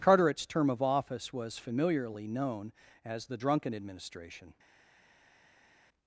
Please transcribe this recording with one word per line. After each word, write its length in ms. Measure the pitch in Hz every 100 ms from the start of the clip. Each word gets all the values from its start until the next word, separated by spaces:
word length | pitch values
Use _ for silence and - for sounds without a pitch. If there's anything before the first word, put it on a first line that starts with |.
Carteret's 460 | - 190 165 139 -
term 240 | 170 143
of 100 | 117
office 500 | 135 139 - 120 -
was 280 | 131 113 -
familiarly 640 | - 120 175 151 117 104
known 480 | 107 120 139 107 107 _ - -
as' 220 | 117 113 -
the 60 |
drunken 400 | 120 131 147 143
Administration." 760 | 107 101 90 - 90 85 - 87 - _ _ _ _ _ _ _ _ _ _ _ _ _ _